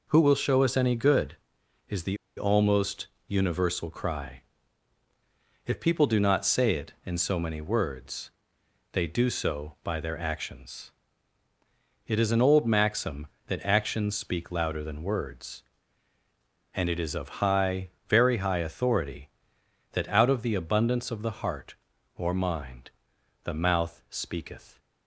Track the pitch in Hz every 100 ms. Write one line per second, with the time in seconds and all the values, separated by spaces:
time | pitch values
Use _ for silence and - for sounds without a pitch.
0 | _ 156 143 135 - 131 131 131 127 120
1 | 139 135 76 - _ _ _ _ _ 98
2 | 85 98 _ - 104 104 104 101 98 -
3 | - _ _ 101 95 82 90 - 82 -
4 | 90 76 67 65 _ _ _ _ _ _
5 | _ _ _ _ _ _ - 110 165 -
6 | 139 110 101 95 - - 123 78 - -
7 | - 87 - 90 82 78 78 113 82 65
8 | 65 - - _ _ _ _ _ _ 95
9 | 85 117 123 - 87 73 76 - - 82
10 | 80 80 78 78 - 65 65 - - _
11 | _ _ _ _ _ _ _ _ _ _
12 | - 110 110 117 131 151 117 107 104 -
13 | - 73 73 _ - 92 98 104 - 113
14 | 104 - - 87 - 87 80 78 76 76
15 | 85 104 69 65 - - _ _ _ _
16 | _ _ _ _ _ _ _ - 87 85
17 | 82 82 73 - 98 98 95 92 92 _
18 | _ 110 123 113 95 90 80 - 127 107
19 | 71 67 73 _ _ _ _ _ _ 92
20 | 85 101 123 131 117 101 80 107 117 123
21 | - 107 110 104 98 71 - - _ _
22 | _ - 87 92 92 80 67 64 - _
23 | _ _ _ _ - 78 90 87 82 -
24 | _ - - 87 - 65 - _ _ _